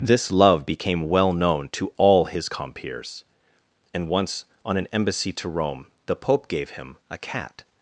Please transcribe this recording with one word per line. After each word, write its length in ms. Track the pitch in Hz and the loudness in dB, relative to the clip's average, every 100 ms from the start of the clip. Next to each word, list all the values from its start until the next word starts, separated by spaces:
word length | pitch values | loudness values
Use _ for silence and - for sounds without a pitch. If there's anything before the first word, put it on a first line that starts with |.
This 280 | 123 120 - | 6 4 4
love 340 | 95 98 82 | 6 6 6
became 440 | 69 80 101 87 80 | 0 -6 -2 -2 2
well 220 | 92 95 | 2 4
known 380 | 87 87 73 71 | 2 0 0 -4
to 200 | - 95 - | -6 -8 2
all 280 | 98 95 | 6 6
his 240 | 80 87 - | 4 -4 -8
compeers, 760 | - 67 - 69 62 - - _ _ _ _ _ _ _ | -8 -10 -10 -10 -10 -12 -18 _ _ _ _ _ _ _
and 140 | 90 82 | -8 -2
once 380 | 92 95 - - _ | -2 -2 -8 -14 _
on 140 | 113 95 | -4 -4
an 100 | 92 | -2
embassy 400 | 110 101 - 95 | -2 -2 -2 -6
to 160 | - 90 | -6 -6
Rome 380 | 82 76 67 - _ - | -4 -4 -6 -14 _ -6
the 100 | 90 | -4
Pope 320 | - 139 - | 0 0 0
gave 220 | 80 71 | -6 -6
him 260 | - 65 - _ | -12 -16 -18 _
a 80 | 82 | -14
cat. 460 | - 127 131 - _ _ | -10 -10 -10 -16 _ _